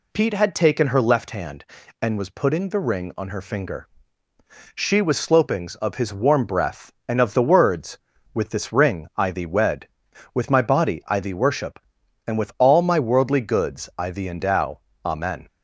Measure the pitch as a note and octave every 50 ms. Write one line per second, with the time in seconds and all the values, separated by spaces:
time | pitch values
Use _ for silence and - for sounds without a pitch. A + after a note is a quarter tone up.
0 | _ _ _ - G#3+ A3+ G#3 F#3+ G#3 F#3+ - - F3+ D#3 D3 - D3+ C3+ B2+ C3+
1 | A2+ A2+ A#2+ A2+ - - - G#2 F2 D2+ D2 C#2+ - _ - - - - _ _
2 | - A#2 A2 G2+ G2 F#2 _ - - C#3 D3 E3+ G3 F#3 F#3+ G3+ E3+ B2 G2+ F#2
3 | F2+ F2+ - - F#2+ F#2+ F#2 G2 F#2 - G#2+ G2+ F#2+ - D#2 C#2 - _ _ -
4 | _ _ _ _ _ _ _ _ _ _ - - - - _ - - - G3+ G#3
5 | G#3 E3 C#3+ - - - D#3+ E3 D3+ - A2+ F#2 F2 E2+ - - G#2+ G#2+ - -
6 | B2 G#2+ G#2 G2 G#2+ C3+ D3+ C#3 A#2+ - F#2+ F2+ D#2 D2 - - - - _ _
7 | _ - A#2+ B2+ B2 A2 - C3 A#2+ C3+ F3+ F3+ C#3 G#2 F2+ E2 D2 - - _
8 | _ _ _ _ _ _ _ A2+ G#2+ - - G2+ - - A2 B2 D3+ C3+ G2 E2
9 | D#2 - _ - G2+ F#2+ E2+ F2+ F2 D#2+ E2 G2+ A2 F#2+ D#2 C#2+ - _ _ _
10 | _ _ _ - - _ _ B2+ A#2 - C3+ C3 A#2+ G#2+ C3+ D#3 E3+ A#2 F2 D#2+
11 | _ - G#2 G2+ F2+ G2 F#2 F2+ A#2+ C#3 C3+ - - D#2 _ - _ _ _ _
12 | _ _ _ _ _ - A2 A2 G#2 - _ _ B2+ C3 D3 E3+ F3 F3 F3 E3
13 | B2+ A2 B2 C3 C3+ B2 C#3 C#3 A2+ - A#2 G2+ F2 D2 C#2 - - - _ -
14 | F2+ F#2 F2 G2 F#2+ F2+ F2 E2+ F2+ F#2+ G2 F2 D2+ C2+ D2+ _ _ _ _ _
15 | _ E2+ D#2 D#2 E2 F#2 E2+ C2+ D2 _ _ _